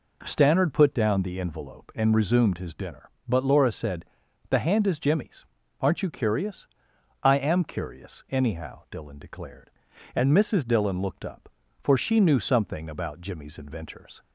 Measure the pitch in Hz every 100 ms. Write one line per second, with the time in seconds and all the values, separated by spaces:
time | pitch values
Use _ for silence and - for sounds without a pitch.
0 | _ _ - - 139 175 180 - 147 -
1 | 107 98 92 92 90 78 69 - - -
2 | 110 110 98 120 113 90 90 - 92 -
3 | - _ - 127 139 147 131 - 110 90
4 | - _ _ _ _ 123 123 214 202 160
5 | 139 156 - - - _ _ _ 135 170
6 | 185 - 110 117 208 - - _ _ _
7 | _ _ 135 139 139 180 175 - 71 64
8 | 127 - _ 131 127 82 71 80 _ 87
9 | 73 73 71 - 80 64 _ _ _ -
10 | - - 135 160 214 190 120 117 104 92
11 | 95 - 78 - - _ _ _ - 135
12 | - 226 180 135 - 123 104 80 80 78
13 | 82 73 90 82 73 76 73 80 82 -
14 | - - _